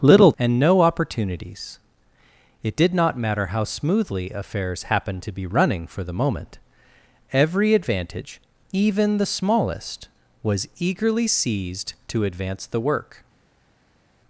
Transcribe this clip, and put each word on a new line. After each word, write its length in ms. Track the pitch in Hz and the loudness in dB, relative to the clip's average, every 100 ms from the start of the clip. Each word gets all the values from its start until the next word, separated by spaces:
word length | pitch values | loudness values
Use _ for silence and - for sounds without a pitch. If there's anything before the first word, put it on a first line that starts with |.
Little 280 | 135 202 185 - | 8 10 8 6
and 220 | 120 120 | 0 4
no 220 | 147 190 | 4 4
opportunities. 960 | 165 - 160 - 98 87 95 98 - - _ _ _ _ _ _ _ _ | 4 2 -4 -2 -4 -4 -10 -14 -18 -20 _ _ _ _ _ _ _ _
It 100 | 113 | -6
did 180 | - 175 | 2 2
not 240 | 180 165 127 | 4 0 0
matter 300 | 110 104 92 | -2 0 0
how 160 | 110 | -2
smoothly 680 | 107 - 147 214 208 95 90 | -4 -2 0 0 0 -4 -4
affairs 560 | 101 - 104 92 90 - | -8 -6 -4 -4 -6 -2
happened 320 | 104 - 92 | -2 -2 -8
to 100 | - | -8
be 140 | 95 | -8
running 400 | 90 107 175 92 | -2 0 0 0
for 180 | 82 - | -6 -10
the 120 | 87 | -8
moment, 420 | 87 139 82 - - _ _ _ _ _ _ _ | -2 -2 -2 -8 -18 _ _ _ _ _ _ _
every 440 | 135 156 185 214 | 0 2 2 2
advantage, 680 | 214 - 98 85 - - - _ _ _ | 2 2 -2 -4 -10 -12 -20 _ _ _
even 460 | 190 214 196 208 208 | 0 0 2 0 0
the 80 | 196 | -2
smallest, 840 | - 190 226 110 - - - - _ _ _ | -2 0 0 0 -4 -10 -16 -18 _ _ _
was 240 | 107 98 - - | -2 -2 -4 -4
eagerly 480 | 175 185 220 220 226 | -4 0 0 0 -2
seized 680 | - 127 104 92 92 - - - | -2 -2 -2 -4 -8 -12 -16 -6
to 160 | 113 | -2
advance 420 | 101 87 95 95 | -2 -2 -6 -6
the 160 | - 117 | -6 -4
work. 420 | 127 143 - - _ _ _ _ _ _ _ _ _ _ | -2 -4 -6 -20 _ _ _ _ _ _ _ _ _ _